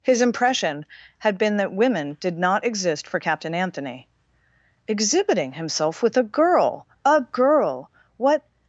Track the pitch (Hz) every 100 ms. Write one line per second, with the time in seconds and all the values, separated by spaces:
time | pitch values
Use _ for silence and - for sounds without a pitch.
0 | - 240 247 - 247 262 170 147 - -
1 | - _ 214 190 214 208 196 190 254 190
2 | 143 147 185 165 180 196 240 208 185 147
3 | - 170 170 156 160 170 185 156 139 127
4 | - _ _ _ _ _ _ _ - 208
5 | 214 330 403 233 131 143 160 - 156 165
6 | 233 254 220 285 330 311 135 - - _
7 | 277 302 247 - 262 302 180 131 147 _
8 | _ _ 254 294 _ _